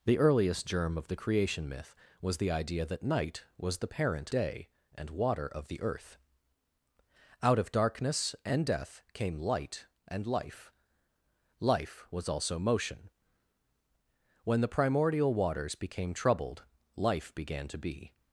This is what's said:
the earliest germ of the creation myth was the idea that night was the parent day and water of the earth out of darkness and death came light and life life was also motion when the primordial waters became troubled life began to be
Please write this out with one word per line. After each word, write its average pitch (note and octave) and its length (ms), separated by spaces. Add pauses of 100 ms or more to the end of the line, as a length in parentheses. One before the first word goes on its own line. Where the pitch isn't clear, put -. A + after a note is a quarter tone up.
the A#2 140
earliest A#2 480
germ E2 320
of D#2 120
the F#2 60
creation G2 540
myth C2+ 260 (260)
was F2+ 160
the G2 120
idea D#2+ 360
that - 180
night A2+ 420 (120)
was F2+ 220
the - 80
parent F2+ 480
day A#2 400 (240)
and D#2 160
water F2 380
of D2+ 220
the - 120
earth - 360 (1200)
out A#2+ 180
of G2 120
darkness A#2 640 (100)
and C#3 220
death D2 360 (100)
came F2 260
light D#2+ 480 (220)
and G2+ 180
life - 460 (880)
life A2 500
was F2 160
also E2 320
motion G2 500 (1300)
when A#2 160
the A#2 100
primordial D3 640
waters D#2 440
became F#2 360
troubled E2 520 (320)
life F#2 360
began C#2+ 360
to - 80
be D#2 380 (180)